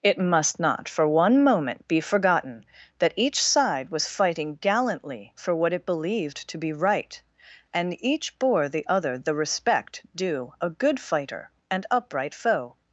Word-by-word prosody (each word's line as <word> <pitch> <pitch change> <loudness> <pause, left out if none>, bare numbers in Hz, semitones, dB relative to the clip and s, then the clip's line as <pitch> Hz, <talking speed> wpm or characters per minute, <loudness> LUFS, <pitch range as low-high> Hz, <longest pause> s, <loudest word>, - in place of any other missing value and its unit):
It 200 -1 +5
must 170 -5 +2
not 155 -2 0
for 160 -2 +2
one 175 - +5
moment 185 - +2
be 160 0 +2
forgotten 170 - +1 0.3
that 170 -2 +2
each 265 +6 +1
side 240 - +3
was 155 -1 0
fighting 165 -6 -1
gallantly 200 - -2
for 180 - -3
what 170 +1 +1
it 180 - -3
believed 170 -2 -4
to - - -9
be 160 -1 -4
right, 200 - -1 0.5
and 175 0 -2
each 295 +6 -2
bore 245 - +2
the 155 +1 -5
other 180 -9 0
the 155 +4 -2
respect 155 +13 -1
due 155 -9 -4
a 175 - -1
good 265 - 0
fighter 145 -4 -5 0.2
and 190 +2 -2
upright 245 -1 -1
foe. 125 - -1
175 Hz, 160 wpm, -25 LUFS, 155-210 Hz, 0.5 s, It